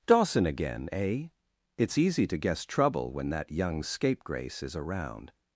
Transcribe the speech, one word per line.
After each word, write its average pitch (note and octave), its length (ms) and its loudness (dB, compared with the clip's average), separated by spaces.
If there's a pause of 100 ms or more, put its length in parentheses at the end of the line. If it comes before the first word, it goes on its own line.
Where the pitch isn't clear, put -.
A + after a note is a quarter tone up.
"Dawson G3+ 400 6
again, C2 440 -2
eh? G2+ 360 -2 (500)
It's - 200 2
easy D#3 280 4
to E2+ 120 -2
guess E2 280 -2
trouble D2+ 480 0
when C#2 160 -2
that D2+ 220 -4
young E2 320 -2
scapegrace C#2+ 800 -4
is C2+ 120 -8
around. D2 560 -8 (240)